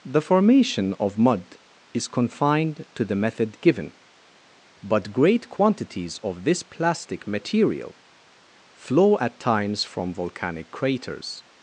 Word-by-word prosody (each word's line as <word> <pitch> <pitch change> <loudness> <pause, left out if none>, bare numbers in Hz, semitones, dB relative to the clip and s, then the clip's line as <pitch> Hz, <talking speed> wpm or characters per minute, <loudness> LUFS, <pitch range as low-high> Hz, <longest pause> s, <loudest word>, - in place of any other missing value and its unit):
The 155 +4 +1
formation 190 - +4
of 100 0 -2
mud 110 -6 +2 0.4
is - - -2
confined 150 +5 0
to 120 - -1
the 105 - -3
method 110 +1 -2
given, - - +2 0.9
but 105 0 -1
great 195 - +4
quantities 100 - -1
of 90 -1 -6
this 175 - +1
plastic 170 -5 -4
material 215 - -1 0.8
flow 205 +2 +4
at - - -4
times 105 -3 0
from 90 -1 -6
volcanic 90 -2 -7
craters. 130 -2 -5
120 Hz, 120 wpm, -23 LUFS, -, 0.9 s, formation